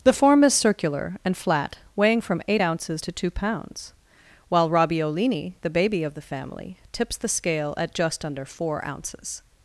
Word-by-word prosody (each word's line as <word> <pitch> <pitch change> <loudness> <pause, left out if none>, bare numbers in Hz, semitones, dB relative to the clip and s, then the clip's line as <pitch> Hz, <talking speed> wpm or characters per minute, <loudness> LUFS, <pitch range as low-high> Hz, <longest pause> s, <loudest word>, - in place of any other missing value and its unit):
The 260 -1 +8
form 285 +2 +7
is 280 -3 +7
circular 180 -4 +1
and 185 -1 -1
flat, 160 -6 -1 0.2
weighing 215 +3 +4
from 180 -6 -3
eight 205 0 +3
ounces 165 -2 -1
to 180 - -7
two 180 0 -3
pounds, 210 +5 -6 0.6
while 170 -2 +4
Robbiolini, 165 - +1
the 170 - -3
baby 175 +2 +1
of 150 -1 -5
the 150 - -11
family 185 +8 -11 0.2
tips 235 -1 -3
the 235 - -5
scale 155 -6 0
at 165 - -3
just 165 -2 -1
under 140 -3 -7
four 150 +2 -5
ounces. - - -8
170 Hz, 175 wpm, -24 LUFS, 160-210 Hz, 0.6 s, The